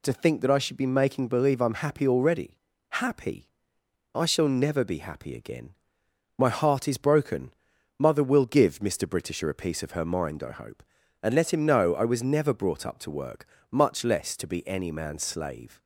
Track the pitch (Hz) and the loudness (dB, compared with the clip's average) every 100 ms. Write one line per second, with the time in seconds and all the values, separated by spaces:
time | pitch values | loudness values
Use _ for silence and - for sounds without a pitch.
0 | - 127 170 156 131 139 - - 131 131 | -2 0 0 2 2 2 0 -4 0 2
1 | 135 - 123 123 139 127 120 110 151 - | 2 0 -2 2 2 2 0 0 -6 -2
2 | 135 123 143 170 - _ _ _ _ - | 2 4 2 0 -6 _ _ _ _ -6
3 | 240 - - - _ _ _ _ _ _ | -6 -6 -8 -10 _ _ _ _ _ _
4 | _ - 160 - 147 131 143 143 117 78 | _ -2 0 2 2 2 2 0 -2 -4
5 | 82 78 - 58 - 60 60 _ _ _ | -8 -12 -12 -12 -12 -12 -14 _ _ _
6 | _ _ _ - 127 - 151 139 - 131 | _ _ _ 0 0 4 2 2 -2 0
7 | 143 151 - 73 65 _ _ _ _ _ | 4 4 2 -8 -8 _ _ _ _ _
8 | 156 151 135 143 123 147 98 - 104 - | 2 4 4 4 6 6 6 4 -4 -2
9 | 87 87 - - 78 71 92 82 76 87 | -2 -2 -4 -4 -4 -4 -6 -6 -6 -6
10 | 82 90 82 76 67 - 53 - _ _ | -2 -2 -2 -4 -10 -12 -16 -18 _ _
11 | _ _ 110 135 160 165 156 127 87 85 | _ _ 0 2 2 0 4 4 4 2
12 | 117 120 127 151 147 120 95 73 - - | 0 0 0 0 0 0 -2 -2 -8 -10
13 | - 73 64 - - _ _ 131 147 - | -10 -8 -8 -12 -20 _ _ 0 2 2
14 | 120 101 - - - 87 - 95 87 80 | -2 -2 -2 -12 -8 -8 -6 -6 -4 -6
15 | 78 73 - 82 73 60 58 - | -8 -6 -8 -6 -8 -10 -18 -20